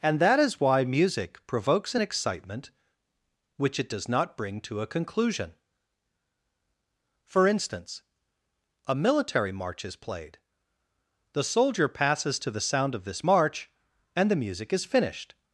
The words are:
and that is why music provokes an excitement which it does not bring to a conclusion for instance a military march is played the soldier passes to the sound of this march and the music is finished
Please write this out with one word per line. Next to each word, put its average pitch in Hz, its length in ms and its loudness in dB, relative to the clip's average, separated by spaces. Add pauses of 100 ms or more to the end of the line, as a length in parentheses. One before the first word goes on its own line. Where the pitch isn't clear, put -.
and 156 180 2
that 240 200 6
is 285 200 2
why 131 240 4
music 127 600 0
provokes 135 480 0
an 240 80 0
excitement 104 720 -6 (880)
which 139 220 0
it 127 100 -4
does 101 180 -6
not 139 300 0
bring 104 240 -6
to 104 180 -8
a 110 80 -4
conclusion 165 680 -4 (1700)
for 185 240 4
instance - 560 -4 (840)
a 131 80 0
military 147 560 0
march 92 320 -8
is 95 140 -10
played 82 400 -12 (960)
the 143 100 -2
soldier 226 440 2
passes 143 520 0
to 127 120 -4
the 107 100 -4
sound 135 340 0
of 95 80 -8
this 98 220 -10
march 170 480 2 (440)
and 196 140 2
the 202 60 2
music 107 380 -4
is 185 120 -2
finished - 500 -2 (180)